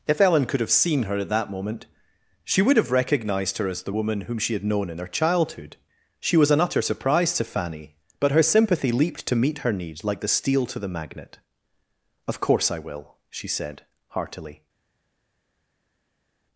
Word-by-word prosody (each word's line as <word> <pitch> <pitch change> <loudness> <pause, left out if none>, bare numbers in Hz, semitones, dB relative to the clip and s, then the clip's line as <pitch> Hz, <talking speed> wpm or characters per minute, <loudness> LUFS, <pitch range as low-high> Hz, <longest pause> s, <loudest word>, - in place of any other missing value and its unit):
If 150 - +1
Ellen 170 -8 +5
could 135 - -2
have 115 - -2
seen 150 -7 +5
her 100 -1 -3
at 100 - -4
that 110 -1 -1
moment, 100 +3 -6 0.6
she 190 - +2
would 275 +9 +4
have 125 - +3
recognized 110 -8 0
her 105 - -1
as 90 -1 -5
the 100 - -6
woman 110 -1 -2
whom 120 +1 -5
she 115 - -1
had 105 -1 -3
known 100 -3 -1
in 85 0 -9
her 90 - -6
childhood. 160 - -1 0.4
She 170 - +1
was 150 -1 +6
an 150 +2 +5
utter 175 - +1
surprise 170 +5 +1
to 115 - 0
Fanny, 80 -7 -7 0.3
but 140 0 +3
her 160 +3 +5
sympathy 180 - +3
leaped 145 +7 -1
to 125 - +1
meet 145 +6 0
her 125 -5 -1
need 85 -2 -8
like 105 -1 -2
the 105 - -4
steel 135 +2 +2
to - - -7
the 100 - -6
magnet. 80 -4 -10 0.9
"Of - - -5
course - - +3
I - - -4
will," 75 0 -12
she - - -9
said, 75 -1 -5 0.3
heartily. 75 -1 -8
110 Hz, 190 wpm, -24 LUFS, 95-150 Hz, 0.9 s, was